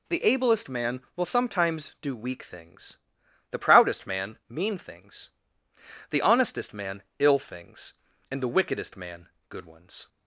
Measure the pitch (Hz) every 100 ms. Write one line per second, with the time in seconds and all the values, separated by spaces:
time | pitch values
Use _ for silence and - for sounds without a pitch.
0 | _ 175 196 254 247 220 - 127 120 127
1 | _ - 180 240 247 - 170 160 - _
2 | 143 120 120 127 - 87 82 92 - -
3 | _ _ _ _ _ - - 180 190 -
4 | - 95 98 110 _ 123 208 196 - 85
5 | 101 - - _ _ _ _ _ - -
6 | - 147 170 240 247 123 - 104 98 101
7 | _ _ 147 139 - 87 92 104 - _
8 | _ _ _ 135 127 156 180 110 92 95
9 | 90 85 85 _ _ 98 82 80 90 -
10 | - _